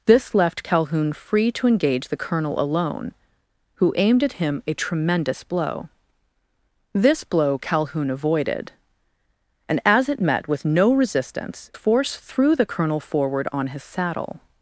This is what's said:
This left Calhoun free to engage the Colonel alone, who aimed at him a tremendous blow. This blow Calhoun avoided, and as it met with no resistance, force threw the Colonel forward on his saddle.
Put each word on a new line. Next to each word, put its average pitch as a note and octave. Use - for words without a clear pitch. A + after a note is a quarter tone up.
This A#3
left F3
Calhoun D#3
free G#3+
to -
engage D3
the D3+
Colonel D#3
alone, D3
who F3+
aimed A#3+
at -
him D3
a D#3
tremendous D#3+
blow. E3
This B3
blow C#3+
Calhoun D3+
avoided, C#3+
and -
as A#3
it C#4+
met D3+
with D3
no F3+
resistance, -
force A#3+
threw D4
the A#3
Colonel D#3
forward C#3
on C#3
his C3+
saddle. -